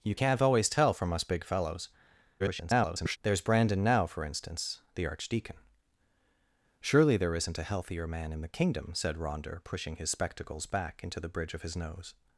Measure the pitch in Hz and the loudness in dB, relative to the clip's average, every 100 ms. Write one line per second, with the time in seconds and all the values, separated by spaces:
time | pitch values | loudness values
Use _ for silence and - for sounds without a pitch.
0 | 107 101 135 131 135 123 104 - 147 - | -2 0 2 4 6 6 4 4 4 4
1 | 87 85 - 87 - 95 82 82 - _ | 0 -2 0 -2 0 -2 -2 -4 -12 _
2 | _ _ _ _ 98 87 82 120 92 87 | _ _ _ _ -2 -2 2 4 4 0
3 | - - 107 98 - 113 113 98 104 120 | -4 -2 0 0 4 4 4 4 4 4
4 | 82 - 76 - - 80 - - _ - | 2 -2 -6 -6 -8 -8 -8 -8 _ -4
5 | 82 - - 117 - - _ _ _ _ | -4 -4 -4 -4 -4 -18 _ _ _ _
6 | _ _ _ _ _ _ _ _ - 143 | _ _ _ _ _ _ _ _ 4 6
7 | 156 107 90 82 87 85 80 101 - 85 | 6 4 2 0 -2 -6 -4 -4 -4 -6
8 | 80 82 80 78 80 - 180 - - 82 | -4 -6 -6 -6 -8 0 0 0 -6 -4
9 | 90 80 80 76 71 85 - 92 - 78 | -2 -2 -4 -4 -8 -12 -8 -8 -6 -6
10 | 80 - 87 - - 78 - 101 85 - | -6 -4 -4 -6 -10 -10 -4 -4 -4 -10
11 | 90 - 85 85 80 82 82 85 80 82 | -10 -8 -8 -6 -6 -8 -8 -6 -8 -10
12 | - - _ | -16 -20 _